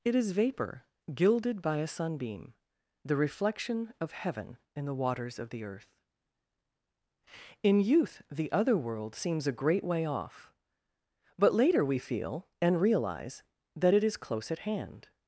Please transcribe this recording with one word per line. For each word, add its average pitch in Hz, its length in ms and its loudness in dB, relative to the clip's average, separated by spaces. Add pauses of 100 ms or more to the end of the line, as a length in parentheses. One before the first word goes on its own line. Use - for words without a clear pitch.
It 240 120 2
is 226 160 2
vapor 185 540 -2 (280)
gilded 214 480 2
by 156 160 0
a 151 80 0
sunbeam, 131 680 -6 (500)
the 143 100 2
reflection 220 840 -2
of 165 120 -6
heaven 113 440 -6 (180)
in 143 100 -4
the 143 100 -4
waters 127 420 -2
of 117 140 -10
the 117 120 -8
earth. 98 280 -14 (1700)
In 202 200 6
youth 269 500 2
the 151 200 -4
other 226 240 2
world 113 380 -4
seems 160 320 -4
a 135 140 0
great 160 240 2
way 170 200 -2
off, - 500 -6 (840)
but 196 160 6
later 254 320 4
we 135 140 0
feel 117 480 -4 (120)
and 175 220 4
realize 120 600 0 (320)
that 180 200 4
it 208 120 4
is 214 120 0
close - 360 -6
at - 80 -6
hand. 123 480 -8 (180)